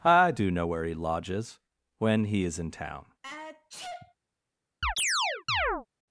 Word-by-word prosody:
"I 175 +1 +8
do 110 -9 0
know 85 -1 -1
where 85 -1 -3
he 85 0 -4
lodges 85 +6 -5 0.4
when 110 0 +2
he 105 -2 0
is 85 -3 -3
in 80 -2 -6
town." - - -11
90 Hz, 110 wpm, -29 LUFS, 85-110 Hz, 0.4 s, I